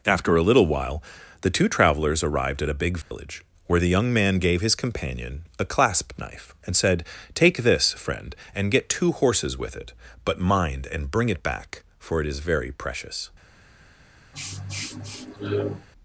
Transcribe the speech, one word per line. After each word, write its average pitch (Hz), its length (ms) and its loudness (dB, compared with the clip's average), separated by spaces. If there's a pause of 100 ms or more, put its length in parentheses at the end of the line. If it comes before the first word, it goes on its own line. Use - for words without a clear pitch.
After 95 300 4
a 82 80 4
little 110 220 8
while 71 380 -2 (380)
the - 80 0
two 175 200 2
travelers 78 540 4
arrived 69 380 -2
at 73 80 -2
a 76 40 -4
big 87 240 -2
village, - 460 -12 (240)
where 87 120 4
the 87 80 4
young 98 240 4
man 98 280 4
gave 87 220 2
his 110 140 2
companion 69 680 -6 (140)
a - 80 -2
clasp - 520 0
knife, - 360 -14 (100)
and 90 120 -4
said, 90 280 2 (300)
"Take - 240 4
this, 113 340 2
friend, - 420 -8 (200)
and 101 180 0
get 127 180 0
two 175 220 0
horses 76 440 0
with 60 200 -8
it; - 180 -14 (300)
but - 160 -2
mind 87 480 2
and 73 240 -6
bring 113 180 0
it 90 120 -4
back, - 420 -8 (140)
for - 220 -2
it 76 60 -2
is 71 140 -6
very 73 320 -2
precious." - 580 -10 (2750)